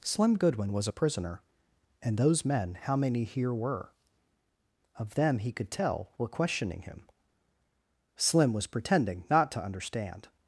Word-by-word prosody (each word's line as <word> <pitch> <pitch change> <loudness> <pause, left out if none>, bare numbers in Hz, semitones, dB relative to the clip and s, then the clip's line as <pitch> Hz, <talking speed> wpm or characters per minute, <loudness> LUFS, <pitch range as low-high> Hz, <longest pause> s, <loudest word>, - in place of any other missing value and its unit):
Slim 220 +1 +3
Goodwin 110 - +1
was 100 +1 -1
a 105 - -1
prisoner, 100 - -2 0.6
and 115 -3 -2
those 150 +5 +4
men 120 -11 -1
how 135 - 0
many 125 -4 +1
here 125 +3 -2
were 120 +4 -4 1.0
of 110 0 -9
them 145 -4 +3
he 120 +4 -4
could - - -7
tell - - -3
were 120 - -2
questioning 110 - -2
him! - - -16 1.1
Slim 155 -8 +5
was 105 -4 -2
pretending 115 - 0
not 155 +1 +5
to - - -6
understand. 95 0 -8
120 Hz, 150 wpm, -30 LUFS, 100-150 Hz, 1.1 s, Slim